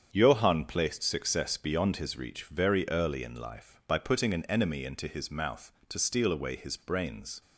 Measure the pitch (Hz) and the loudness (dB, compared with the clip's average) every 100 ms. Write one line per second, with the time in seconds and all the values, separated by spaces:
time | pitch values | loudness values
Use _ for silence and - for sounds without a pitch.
0 | _ 98 123 120 110 80 73 87 80 - | _ 6 8 8 6 4 0 0 -2 -2
1 | - 71 - 82 - - 78 78 98 87 | -4 -4 -2 -2 -2 -4 -2 0 0 0
2 | 76 - 62 - - 73 95 98 - 82 | -6 -8 -10 -12 -10 0 2 2 0 0
3 | 82 67 60 60 57 - - - - 80 | 0 -2 -8 -10 -10 -12 -18 -20 -2 -2
4 | - 127 117 87 - 110 92 71 65 67 | 2 0 2 -2 0 0 0 -2 -6 -6
5 | 80 78 - 73 76 55 - _ _ 87 | -6 -6 -6 -6 -6 -6 -16 _ _ -4
6 | - 123 110 78 67 64 71 - - 90 | -2 2 2 0 -4 -6 -8 -10 -4 -2
7 | 85 53 53 - _ | -2 -6 -12 -16 _